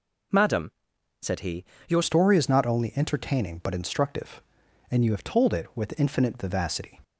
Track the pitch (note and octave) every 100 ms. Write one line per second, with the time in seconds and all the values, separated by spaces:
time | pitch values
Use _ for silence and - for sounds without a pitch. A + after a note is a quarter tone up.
0 | _ _ _ G3 G#3 F#2 D#2 _ _ _
1 | _ _ - F2+ F#2+ F2 - - - E3+
2 | E3 E3 F#3+ G3 C3+ C3+ A#2+ A#2 A#2 -
3 | - C#3+ - C3+ F2+ E2+ - F2+ - -
4 | C#3 - - - _ _ _ _ _ B2
5 | A#2 G#2+ - A#3 C4 G#2 - - G#2 -
6 | C#3+ - B2+ - F#2+ F#2 F2 - - -
7 | _